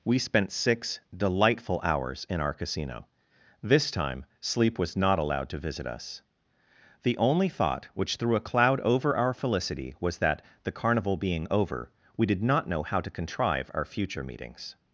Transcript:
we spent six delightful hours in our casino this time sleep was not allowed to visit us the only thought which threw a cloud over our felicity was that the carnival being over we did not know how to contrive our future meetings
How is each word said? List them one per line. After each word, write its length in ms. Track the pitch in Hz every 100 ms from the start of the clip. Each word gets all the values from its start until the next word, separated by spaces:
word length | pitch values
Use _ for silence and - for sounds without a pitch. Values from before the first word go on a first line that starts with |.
we 140 | - 123
spent 340 | - 107 98
six 480 | - 123 117 - - _
delightful 640 | 90 98 92 107 - - 87
hours 420 | 85 76 64 67 -
in 140 | 87
our 120 | 73
casino 520 | - 85 - 71 57 - _ _ _ _ _
this 300 | 107 147 -
time 340 | 92 71 65 - _
sleep 400 | - 120 113 113
was 160 | 85 98
not 240 | 95 95
allowed 300 | 73 69 67
to 80 | 78
visit 280 | 78 71 62
us 360 | 60 - - _ _ _ _ _ _ - _
the 140 | 123 -
only 320 | 117 165 190
thought 400 | - 82 65 -
which 220 | - 95 -
threw 180 | 117 110
a 80 | -
cloud 340 | 123 123 135
over 380 | - 127 147 113
our 160 | 123
felicity 640 | 127 131 95 - 69 65 -
was 200 | 87 -
that 220 | 82 76 - _
the 80 | -
carnival 460 | - 113 117 98 92
being 300 | 95 82 80
over 400 | 104 92 62 58 _ _ -
we 100 | 104
did 160 | 95
not 240 | 113 143 -
know 180 | 82
how 180 | 73 95
to 80 | 87
contrive 600 | - 82 - 117 69 67
our 100 | 78
future 400 | 73 - 98 69
meetings 540 | 65 58 60 - - - _